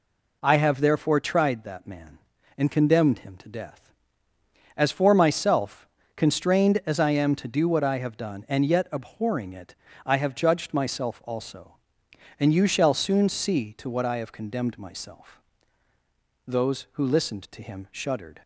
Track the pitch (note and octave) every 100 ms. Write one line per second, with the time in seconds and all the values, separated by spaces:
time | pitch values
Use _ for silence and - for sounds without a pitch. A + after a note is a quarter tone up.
0 | _ _ _ _ C#3 D3 D3+ C3+ D3 D3+
1 | - D3 - F3 D3+ A#2 G#2+ F#2 - F2
2 | D#2 D2 _ _ _ - C#3 D#3 D3+ D#3+
3 | D#3 A#2 - F#2 G#2+ A2 F2+ _ _ _
4 | _ _ _ _ _ _ _ - D3 -
5 | F#3+ G3+ D#3+ - G#3 D3+ G2+ - _ _
6 | _ - D#3 - F3+ F#3+ G3 G3+ E3 D3+
7 | D3+ D3 C#3+ C#3 A#2+ C3 E3+ E3 C#3 C3+
8 | B2 G#2+ A2 G2 - C#3 C#3+ F3 F#3 D3
9 | - _ A3+ E3 F#2+ F#2 F2+ - _ -
10 | - C3+ C#3+ B2+ E3 E3+ - C#3 C3 -
11 | B2 - - A2+ - F#2+ - _ _ _
12 | _ _ - _ C#3+ D#3+ G3 - D#3+ C#3
13 | - G3 G3 - - E3 G#2+ - C3+ A#2+
14 | B2 A#2+ A2+ - G#2+ B2 B2 - F#2+ F#2
15 | - E2+ - _ _ _ _ _ _ _
16 | _ _ _ _ - B2 C3 C3+ - -
17 | C3+ D3+ - G#2 - - A2 G2 F#2+ -
18 | C#3+ B2+ E2 D2+